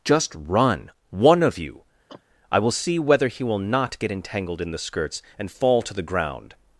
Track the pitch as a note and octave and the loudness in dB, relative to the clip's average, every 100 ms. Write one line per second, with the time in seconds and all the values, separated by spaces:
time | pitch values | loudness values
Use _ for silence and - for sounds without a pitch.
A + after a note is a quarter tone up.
0 | - D3+ - D#2+ D2 G2 B2+ E2 - _ | 2 2 2 -10 0 2 4 0 -6 _
1 | _ F#2 A#2+ F3 D#3 F#2 D2+ A#1 _ _ | _ 4 6 6 2 -2 -10 -12 _ _
2 | _ - _ _ _ G2+ A2+ - - E3+ | _ -20 _ _ _ 2 2 -2 -2 -2
3 | C#3+ C#3+ C3 - B2 G#2 G2 B2+ B2 - | 4 4 4 -2 -4 -2 0 -2 -2 -4
4 | A2 G2 - G#2 F2+ E2+ E2+ D#2+ - F#2 | -4 -4 -6 -6 -6 -6 -6 -6 -6 -6
5 | D2+ - _ - G2 - C3 B2 - G2 | -6 -8 _ -12 -12 0 2 2 0 -8
6 | E2 F#2 D#2 B1 G#1 - _ | -4 -2 -2 -8 -16 -20 _